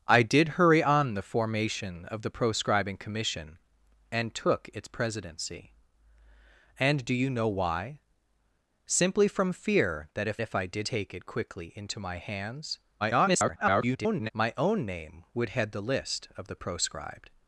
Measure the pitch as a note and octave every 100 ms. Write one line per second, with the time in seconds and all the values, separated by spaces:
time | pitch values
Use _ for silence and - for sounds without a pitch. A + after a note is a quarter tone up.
0 | - A#2 A2+ C#3 D#3+ D#3+ F3 D#3+ C#3+ D3
1 | C#3 G2+ - A#2+ A2 A2 A2 - G2+ F2
2 | F2+ A2 A2 - A#2+ G#2+ - G#2 G2 F#2+
3 | - G#2+ A2 - D#2 D#2+ _ _ _ _
4 | _ A#2 A2+ - - A2 - G#2+ - -
5 | A#2 G#2+ F2+ D#2+ - E2+ - _ _ _
6 | _ - - - - _ _ - C3+ D3
7 | B2 B2 C3+ A#2+ A2 F#2+ F2 E2 G#2+ D3+
8 | _ _ _ _ _ _ _ _ - -
9 | F3+ G3 G3+ - F#3 F3 - G3+ G2+ D#2
10 | D2+ - G#2 G#2 A2+ G#2 F#2 G#2 G#2+ A#2
11 | G2 F#2 - - G2+ - E2+ - G2+ -
12 | F#2+ F2+ - G2+ G2+ C3+ - - _ _
13 | G#2+ A#2+ F#3+ F3+ - - G2+ G2 B2 A#2+
14 | G#2+ - G#2+ G#2+ A2+ - E3+ A3 G#2 F2
15 | D#2 D#2+ - A#2 A#2 C3 G#2 G#2+ G#2 C3
16 | - - - - F#2 F#2 - F2 - D2+
17 | D2 - - _